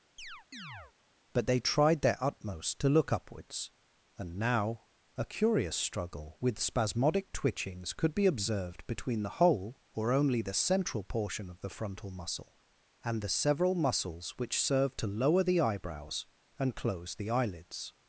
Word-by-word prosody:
But - - +2
they 125 0 +3
tried 150 +5 +5
their - - +4
utmost 105 - -3
to 140 - +3
look 155 0 +5
upwards; - - -4 0.5
and 90 +3 -8
now 115 -1 0 0.3
a - - -3
curious 220 0 +1
struggle, 80 -2 -3
with 125 -4 0
spasmodic 130 - +1
twitchings, 95 -8 -3
could 160 -1 0
be 200 - +3
observed 100 - 0
between 115 -1 -3
the 100 - -6
whole 135 - +4
or 110 +2 0
only 135 -4 +3
the 95 -2 -6
central 180 - +2
portion 105 -2 -4
of 90 - -16
the 100 - -6
frontal 100 0 -8
muscle, 90 -2 -7 0.4
and 115 -2 -2
the 100 - -4
several 160 - +3
muscles 90 - 0
which 125 -2 +1
serve 135 -1 +2
to 110 - -3
lower 140 - +3
the 180 -1 +3
eyebrows 85 - -2 0.3
and 130 -3 -1
close 85 -3 -3
the 105 +1 -6
eyelids. 105 -9 -2
115 Hz, 150 wpm, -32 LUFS, 95-140 Hz, 0.5 s, tried